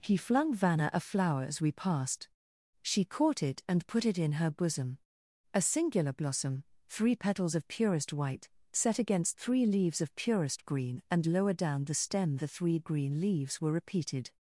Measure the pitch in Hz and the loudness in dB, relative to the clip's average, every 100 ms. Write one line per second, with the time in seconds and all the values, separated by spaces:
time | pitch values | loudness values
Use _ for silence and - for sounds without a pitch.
0 | - 196 - 254 320 214 185 160 151 180 | 2 0 4 2 2 2 2 4 2 0
1 | - 202 180 139 131 151 156 - 190 151 | -2 0 2 0 -2 0 -2 0 -2 0
2 | 131 - - _ _ _ _ _ - - | -2 -6 -10 _ _ _ _ _ -2 0
3 | 180 - 311 - 143 135 - 180 - 233 | 0 2 2 2 -2 -2 0 0 0 0
4 | 226 175 156 151 165 151 170 147 127 131 | 0 2 0 2 0 0 -2 0 -4 -8
5 | _ _ _ _ _ 202 - 302 330 214 | _ _ _ _ _ 0 0 0 2 2
6 | 147 135 147 139 139 135 - - _ - | 0 -2 -4 -2 -4 -6 -8 -20 _ 0
7 | 226 240 196 196 175 160 - - 220 165 | 0 2 0 0 0 0 -4 0 2 2
8 | - 147 139 135 - - _ - 240 214 | -2 -2 -4 -4 -12 -20 _ -2 0 0
9 | 220 190 165 - - 254 226 196 180 - | 2 0 0 -4 0 2 4 4 2 0
10 | 160 - - 214 143 - - 143 123 123 | -4 -2 0 0 0 -4 -4 -2 -2 -6
11 | _ 175 165 180 202 180 165 139 143 147 | _ 0 2 2 2 0 0 -2 -2 -4
12 | - 196 175 135 151 - 175 165 160 151 | -2 0 0 -2 -4 -2 0 0 0 -2
13 | 139 147 202 175 139 - 156 165 - 185 | 0 0 0 0 -2 -4 -2 -2 -2 -4
14 | - 135 120 _ _ | -2 -6 -8 _ _